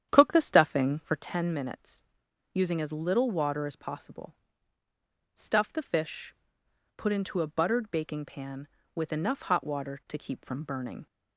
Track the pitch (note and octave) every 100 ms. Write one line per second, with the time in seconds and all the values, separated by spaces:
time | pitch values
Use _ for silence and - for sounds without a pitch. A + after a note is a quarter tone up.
0 | _ - D4 E4 - E3+ D3+ C#3 C3 D3
1 | - D3+ - F3 F3 D#3 B2+ - - -
2 | _ _ _ _ _ F3+ F3+ E3 D3+ D#3
3 | E3 G3+ C4 F3+ D3 D3 D3 - - C#3+
4 | - - - _ _ _ _ _ _ _
5 | _ _ _ - - G#3 - - - D#3+
6 | D#3 - - _ _ _ _ _ _ -
7 | G#3+ G3+ F#3+ F3+ D#3 - F3 A#3+ G#3+ D#3+
8 | D#3 D3+ D3 - C3+ C3+ C#3+ _ _ -
9 | D#3+ D#3 F#3 C4+ - F3+ D3 C#3+ C#3 C#3
10 | - D3 - C3 - C3+ D3+ C3+ B2 F2
11 | - _ _